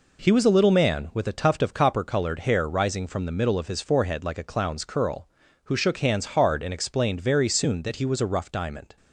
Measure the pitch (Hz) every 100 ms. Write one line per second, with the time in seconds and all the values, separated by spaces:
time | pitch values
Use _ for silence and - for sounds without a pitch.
0 | _ - - 233 226 190 202 185 139 76
1 | 76 110 107 - - - 120 - 139 113
2 | 87 110 85 80 127 104 80 87 101 98
3 | 92 104 87 85 120 95 82 90 - 143
4 | 90 78 82 82 80 113 92 78 - 151
5 | 101 - - _ _ _ - 135 185 -
6 | 135 101 - - 110 76 90 90 - 131
7 | 120 90 101 143 123 - 151 90 80 -
8 | 131 131 110 92 - 101 82 73 - -
9 | _